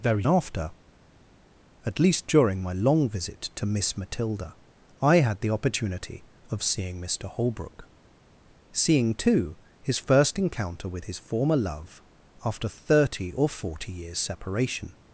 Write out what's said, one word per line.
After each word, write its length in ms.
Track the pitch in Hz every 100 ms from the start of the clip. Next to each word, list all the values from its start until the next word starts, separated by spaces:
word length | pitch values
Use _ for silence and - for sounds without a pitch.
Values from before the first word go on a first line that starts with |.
Very 220 | 120 107 107
after, 460 | 180 - 98 80 - _ _ _ _ _ _ _ _ _ _ -
at 120 | -
least 300 | 180 165 -
during 340 | 156 113 95
my 120 | 92
long 340 | 92 117 160 131
visit 320 | 98 87 98 - -
to 100 | 104
Miss 300 | 104 - -
Matilda, 600 | 90 - 113 104 85 - - _ _ -
I 180 | 139 170
had 220 | 127 101
the 100 | 107
opportunity 760 | 110 135 - 107 90 - - - - -
of 120 | 107
seeing 380 | - - 92 90
Mister 260 | 87 - 98
Holbrook; 640 | - 120 107 82 - - _ _ _ _ _ _ _ _
seeing, 440 | - - 151 117
too, 420 | 110 233 202 82 - - _
his 160 | - 123
first 400 | - 131 147 -
encounter 520 | 190 - 92 87 95
with 160 | 90
his 160 | - 90
former 360 | - 113 143 156
love, 460 | 95 76 82 - _ _ _ -
after 240 | 113 - 104
thirty 640 | - - 151 143 - 90
or 160 | 85 147
forty 440 | - 92 76 -
years' 260 | 90 85 85
separation. 760 | - 90 - 101 127 - 95 - _